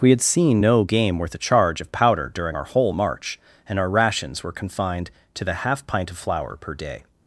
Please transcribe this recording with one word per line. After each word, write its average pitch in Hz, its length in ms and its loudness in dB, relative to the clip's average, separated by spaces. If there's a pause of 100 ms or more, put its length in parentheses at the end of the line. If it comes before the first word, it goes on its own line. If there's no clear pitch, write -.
We 127 80 8
had 127 120 6
seen 139 420 4
no 110 240 4
game 104 340 0
worth 82 160 -6
a - 40 -14
charge 92 420 2
of - 100 -12
powder 90 420 2
during 82 240 -6
our 73 120 -6
whole 120 260 0
march, 87 500 -4 (300)
and 98 100 -2
our 92 120 0
rations 104 520 0
were 90 80 -8
confined 90 600 -6 (240)
to 107 100 -8
the 90 80 -4
half 127 320 -4
pint 90 260 -4
of 87 60 -14
flour 76 400 -6
per - 160 -12
day. 73 300 -12 (240)